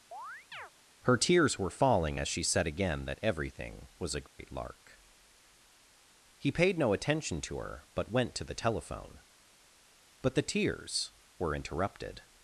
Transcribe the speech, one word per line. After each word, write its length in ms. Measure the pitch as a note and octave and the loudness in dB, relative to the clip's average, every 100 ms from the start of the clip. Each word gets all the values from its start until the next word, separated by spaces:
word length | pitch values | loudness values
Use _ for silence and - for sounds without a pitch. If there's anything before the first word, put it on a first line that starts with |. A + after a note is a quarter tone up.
| _ F#5+ C6+ C6+ - G5+ - - - - | _ -12 -10 -12 -14 -14 -16 -18 -20 -4
Her 140 | - B2 | 2 2
tears 420 | - F3+ C#3+ - | 6 6 6 2
were 120 | F#2 | -4
falling 500 | - C#3 G#2 D#2 C#2+ | 2 4 6 4 0
as 100 | - | -2
she 140 | - | -2
said 240 | D#2+ G2 D#2+ | 0 2 0
again 400 | D2+ F#2+ D2 C2+ | 0 0 0 -4
that 120 | C#2 | -2
everything 640 | A2 D#2+ C#2 - A#1+ G1+ B1 - | -2 -2 -6 -6 -12 -12 -18 -8
was 160 | F2 | -4
a 60 | D2+ | -4
great 320 | C2+ - - | -8 -18 -10
lark. 500 | B1+ A#1 - - - - - - - - - - - - - - - - - | -8 -8 -12 -20 -20 -20 -20 -20 -20 -20 -20 -20 -20 -20 -20 -20 -20 -20 -4
He 140 | C#3+ | -2
paid 260 | C#3+ F3+ F3 | 4 4 6
no 140 | B2+ | 4
attention 480 | F#2+ - D#3 - E2 | 4 2 0 0 -4
to 160 | - C2+ | -4 -6
her 300 | G#1 A1 - | -8 -10 -6
but 180 | - E2+ | -6 0
went 220 | A#2 A#2 - | 0 0 -4
to 80 | |
the 100 | C#2+ | -8
telephone. 680 | - A#2 G2 - G#1+ G1+ - - _ - - - - - - - - | -2 0 0 -4 -12 -12 -20 -20 _ -20 -20 -20 -20 -20 -20 -20 -4
But 120 | C3 | 0
the 80 | - | 0
tears 680 | - G3+ E3 E2 D#2+ - - - - - | 0 0 0 -2 -4 -4 -6 -12 -20 -2
were 160 | E2+ | 0
interrupted. 720 | D2 C#2 D2+ G2 - G1+ - - - | 0 -2 -2 -2 -2 -10 -10 -18 -20